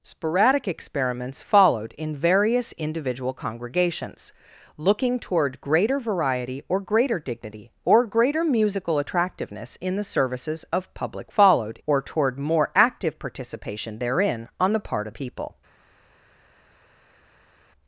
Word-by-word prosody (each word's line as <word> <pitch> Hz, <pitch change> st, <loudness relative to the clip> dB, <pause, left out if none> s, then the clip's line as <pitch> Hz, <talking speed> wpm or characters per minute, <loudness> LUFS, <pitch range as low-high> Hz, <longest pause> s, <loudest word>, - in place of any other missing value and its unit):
Sporadic 205 Hz, -, +2 dB
experiments 130 Hz, -6 st, -3 dB
followed 165 Hz, -, +4 dB
in 155 Hz, 0 st, -6 dB
various 205 Hz, -, +3 dB
individual 130 Hz, -5 st, -4 dB
congregations, 125 Hz, +11 st, -2 dB, 0.4 s
looking 210 Hz, +10 st, +1 dB
toward 150 Hz, -, -1 dB
greater 195 Hz, -, +2 dB
variety 135 Hz, -, -2 dB
or 190 Hz, -, 0 dB
greater 220 Hz, +2 st, +1 dB
dignity 115 Hz, -6 st, -10 dB, 0.2 s
or 235 Hz, +2 st, +6 dB
greater 245 Hz, +9 st, +2 dB
musical 205 Hz, -, +1 dB
attractiveness 175 Hz, +5 st, -2 dB
in 185 Hz, +1 st, -4 dB
the 205 Hz, -, -2 dB
services 145 Hz, -2 st, 0 dB
of 185 Hz, +1 st, -2 dB
public -, -, -8 dB
followed, 175 Hz, -, +4 dB
or 145 Hz, -2 st, +2 dB
toward 135 Hz, -2 st, -2 dB
more 150 Hz, +2 st, +1 dB
active 210 Hz, -6 st, +3 dB
participation 110 Hz, -4 st, -6 dB
therein 125 Hz, -, -1 dB
on 185 Hz, +2 st, +3 dB
the 220 Hz, -, +2 dB
part 105 Hz, -, -5 dB
of -, -, -14 dB
people. 130 Hz, -3 st, -8 dB
160 Hz, 120 wpm, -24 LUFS, 130-205 Hz, 0.4 s, or